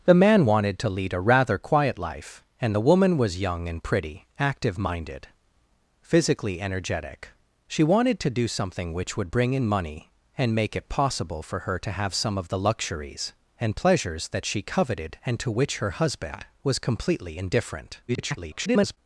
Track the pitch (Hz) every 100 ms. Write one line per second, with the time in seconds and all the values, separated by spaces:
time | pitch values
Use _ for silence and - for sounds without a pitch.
0 | - 175 196 214 127 107 101 98 110 95
1 | 95 90 98 127 127 98 - 151 143 -
2 | 85 73 - - _ _ 120 104 120 185
3 | 190 170 113 87 95 85 85 82 - 107
4 | 78 80 _ - 139 131 123 98 95 87
5 | 76 67 - _ _ _ _ _ _ _
6 | _ 165 160 139 110 87 98 92 90 87
7 | 73 - - _ _ _ _ - 156 208
8 | 254 220 151 117 117 - 95 - 87 82
9 | 90 - 90 120 123 135 113 104 82 76
10 | - _ _ - 123 110 110 95 - -
11 | 139 - 85 80 - 95 - 90 - 92
12 | 101 - 117 98 87 98 101 113 - 80
13 | 71 - - _ _ _ 113 - 180 180
14 | 92 80 - 101 - 107 - - 175 107
15 | 80 - - 117 123 110 143 - 104 -
16 | 151 - 76 - - _ 139 127 - 110
17 | - 165 90 82 95 120 - 78 60 -
18 | - 123 - 139 85 - 190 233 196 -